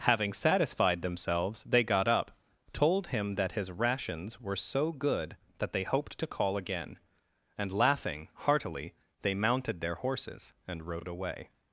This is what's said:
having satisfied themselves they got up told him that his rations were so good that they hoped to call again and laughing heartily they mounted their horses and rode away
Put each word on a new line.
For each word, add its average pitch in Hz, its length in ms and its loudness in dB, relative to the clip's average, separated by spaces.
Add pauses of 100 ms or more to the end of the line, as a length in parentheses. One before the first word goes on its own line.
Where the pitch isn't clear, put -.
having 107 280 4
satisfied 95 680 2
themselves 90 640 0
they 120 180 4
got 98 240 4
up 113 240 2 (400)
told 185 360 2
him 101 260 -2
that 95 180 0
his 95 180 -4
rations 95 720 -4
were 98 160 -4
so 151 380 0
good 120 420 -2 (220)
that - 160 -2
they 95 100 0
hoped - 360 -2
to 160 80 -2
call 98 280 0
again 92 440 -4 (580)
and 95 160 -2
laughing 101 600 2
heartily 85 600 -2 (280)
they 98 120 0
mounted 110 460 0
their 85 140 0
horses - 580 -6 (160)
and 82 180 -6
rode 85 220 -6
away 90 400 -6 (240)